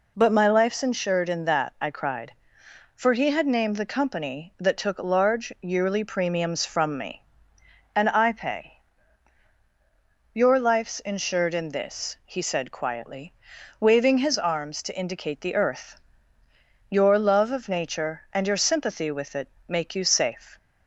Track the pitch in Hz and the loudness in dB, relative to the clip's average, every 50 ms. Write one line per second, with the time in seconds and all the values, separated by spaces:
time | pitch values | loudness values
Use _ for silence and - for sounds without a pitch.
0 | _ _ _ 196 226 220 214 208 208 208 214 220 226 240 - - - 254 233 - | _ _ _ 2 4 4 6 4 4 6 6 6 4 4 0 -2 -2 -2 -2 -2
1 | - 208 185 185 175 175 175 170 165 165 156 143 123 131 _ _ 170 151 - - | -2 0 0 0 0 0 -2 -2 0 0 0 0 0 -4 _ _ -8 -6 -6 -4
2 | - 143 131 117 117 - - _ _ _ _ _ - - - - - _ _ - | -6 -4 -4 -6 -10 -14 -18 _ _ _ _ _ -20 -20 -20 -20 -20 _ _ 0
3 | - 247 247 226 285 294 285 320 311 285 247 233 220 214 208 202 208 - - 254 | 2 2 2 4 2 2 2 2 0 2 2 0 0 0 -2 -4 -6 -4 -2 -2
4 | 285 262 - 170 151 135 127 147 165 175 _ _ 180 190 - - - 208 185 - | -2 -2 -2 -6 -6 -6 -8 -10 -12 -16 _ _ 0 0 0 0 -4 -4 -4 -4
5 | 185 180 185 185 190 208 233 233 226 - - _ - 175 185 180 185 190 196 214 | -2 0 2 4 4 2 2 -2 -6 -12 -16 _ -6 -2 -2 0 0 0 -2 -2
6 | 214 - - 202 180 175 175 170 170 170 170 165 - - - 170 156 151 147 131 | -4 -4 -4 -2 -2 0 0 -2 -2 -2 -2 -4 -6 -4 0 0 0 0 -2 -6
7 | 110 85 - _ _ _ _ _ _ _ _ _ _ _ _ _ _ _ _ 208 | -8 -10 -12 _ _ _ _ _ _ _ _ _ _ _ _ _ _ _ _ 0
8 | 208 214 - 214 226 233 226 - - 143 110 82 - - _ _ _ _ _ _ | 0 2 2 2 2 2 0 -2 -6 -8 -8 -8 -12 -18 _ _ _ _ _ _
9 | _ _ _ _ _ _ _ _ _ _ _ _ _ _ _ _ _ _ _ _ | _ _ _ _ _ _ _ _ _ _ _ _ _ _ _ _ _ _ _ _
10 | _ _ _ _ _ _ _ 220 240 254 262 262 240 233 226 226 226 - - - | _ _ _ _ _ _ _ 4 6 6 6 6 4 4 2 2 0 -4 -10 -10
11 | - 208 202 190 - - 190 175 175 170 165 170 165 156 139 135 - - - - | -6 -6 -6 -4 -4 -2 0 0 0 2 0 -2 -4 -2 -4 -6 -6 -6 -8 -10
12 | - - - _ _ _ - 175 175 - - 143 127 - - - 147 123 120 117 | -10 -10 -10 _ _ _ -6 -6 -4 -2 -2 -4 -4 -4 -8 -6 -4 -4 -4 -6
13 | - - 139 135 143 180 _ _ _ - - - - - - _ 214 220 226 233 | -10 -12 -14 -16 -16 -18 _ _ _ -20 -20 -20 -20 -20 -8 _ 4 6 6 6
14 | 233 262 262 254 254 302 262 214 - 170 160 151 147 147 151 - - - - - | 6 4 4 4 2 0 -2 0 -2 -2 -2 -2 -6 -8 -12 -12 -12 -10 -8 -6
15 | 185 175 185 - - 156 147 _ - 180 - 202 196 139 131 - - - - - | -6 -6 -8 -6 -6 -8 -8 _ -6 -2 0 0 0 0 -2 -6 -14 -20 -20 -20
16 | _ _ _ _ _ _ _ _ _ _ _ _ _ _ _ _ _ _ 190 196 | _ _ _ _ _ _ _ _ _ _ _ _ _ _ _ _ _ _ 2 4
17 | 196 202 202 208 214 202 196 202 214 226 269 262 - - 190 175 165 - - - | 6 6 6 4 4 4 4 4 4 2 -2 -8 -6 -4 -4 -4 -4 -6 -6 -6
18 | 156 156 160 156 - _ - 196 196 196 202 190 - - 320 311 - 220 - - | -4 -6 -6 -10 -16 _ -4 -2 0 0 0 0 2 0 0 0 0 -4 -4 -4
19 | 160 151 147 143 143 - - 143 131 _ _ _ _ - 170 170 165 _ - 196 | -6 -4 -4 -6 -8 -6 -8 -8 -8 _ _ _ _ -4 -4 -4 -4 _ -6 -2
20 | 185 - - - 151 117 - - - - - _ _ _ _ _ _ | 0 0 2 2 0 -2 -2 -8 -20 -20 -20 _ _ _ _ _ _